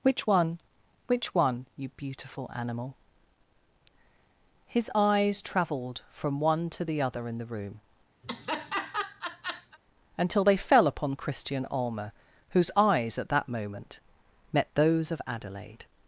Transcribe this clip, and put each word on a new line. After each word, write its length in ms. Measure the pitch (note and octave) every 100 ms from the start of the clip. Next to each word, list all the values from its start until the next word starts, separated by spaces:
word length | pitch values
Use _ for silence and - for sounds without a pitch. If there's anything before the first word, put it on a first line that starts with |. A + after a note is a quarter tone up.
Which 240 | C4 C4
one, 340 | - F#3+ E3 E3+ _ _ _ _ -
which 280 | B3 -
one, 300 | F#3 C#3 B2 C3
you 140 | - C3+
beautiful 600 | - C#3 C3 C3 - B2+
animal?" 400 | B2 A#2+ A#2 B2+ - _ _ _ _ _ _ _ _ _ _ _ _ _ _ _ _
His 240 | _ A#3+ A3
eyes 460 | G#3+ G#3 G#3 G3+ G3+
travelled 600 | - F#3+ E3+ C#3 B2 B2 -
from 260 | - D3 C#3+
one 300 | D#3 D#3+ E3+
to 140 | -
the 160 | E3 D3+
other 260 | C3 B2 A#2
in 100 | A#2
the 80 |
room, 360 | A#2 A2+ G2+ G#2 _ _ _ _ - - - D#4 - G4+ - - G4 - F4 - F4+ - _ - _ _ _ -
until 260 | F3+ G#3+
they 140 | F#3+ G3
fell 320 | - C4 D#3+
upon 260 | - C#3+
Christian 520 | C3+ - C3+ - C3+ C3
Almer, 460 | C3+ B2 A2 G#2 _ _ _ _
whose 200 | F3+ E3+
eyes 420 | - G#3 D3+ A#2 A#2
at 120 | A2
that 200 | C#3+ -
moment 520 | A#2+ G#2 G#2 - - _ _ _ _ _
met 220 | D3 -
those 380 | - D#3 E3 D#3
of 80 | E3
Adelaide. 600 | - A#2 G2 G2 G2+ A2 - _